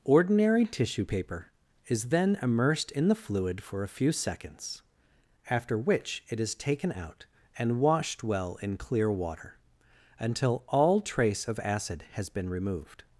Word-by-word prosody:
Ordinary 210 - +6
tissue 125 - -1
paper 95 -2 -5 0.4
is 120 0 -1
then 190 +4 +4
immersed 135 +6 +2
in 145 +6 +1
the 220 - +6
fluid 95 - -3
for 100 0 -7
a 100 - -4
few 135 - +1
seconds, 155 - -5 0.7
after 120 -1 0
which 110 - 0
it 115 -1 -5
is 110 -1 -1
taken 145 +8 -2
out 85 - -11 0.3
and 120 +1 0
washed 160 +3 +3
well 95 -6 -3
in 100 -1 -4
clear 110 +2 0
water, 90 -5 -5 0.6
until 120 +2 0
all 155 +9 +6
trace 120 - 0
of 115 -1 -3
acid 105 -1 -3
has 100 -3 -6
been 90 -3 -5
removed. 90 -4 -6
120 Hz, 150 wpm, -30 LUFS, 100-150 Hz, 0.7 s, Ordinary